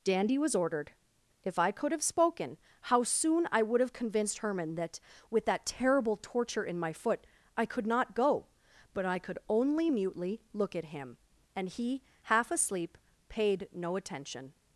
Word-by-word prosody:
Dandy 195 +7 +3
was 300 -4 +2
ordered. 165 -5 0 0.5
If 190 -2 -5
I 175 +2 +5
could 290 +8 -3
have 325 -2 -1
spoken, 335 +1 +2 0.2
how 245 0 +4
soon 320 +8 +4
I 220 - +5
would 240 +3 +3
have 255 -1 +1
convinced 215 -3 -1
Herman 180 -7 -3
that, 165 -1 -5 0.3
with 220 -1 +1
that 200 -5 +1
terrible 255 -4 +3
torture 240 -3 -2
in 175 - -5
my 165 -1 -2
foot, 215 +6 -2 0.3
I 230 - +3
could 225 0 -4
not 230 -2 +1
go, 270 +5 +3 0.5
but 195 -2 -2
I 185 0 0
could 185 0 -9
only 290 +10 +3
mutely 195 - -1
look 205 -3 -2
at 165 -1 -4
him, 140 -7 -12 0.4
and 190 -1 -3
he, 250 +6 -4 0.2
half 225 +4 +4
asleep, 190 - +1 0.3
paid 200 -3 0
no 175 +1 -4
attention. 135 -6 -9
215 Hz, 170 wpm, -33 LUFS, 180-245 Hz, 0.5 s, I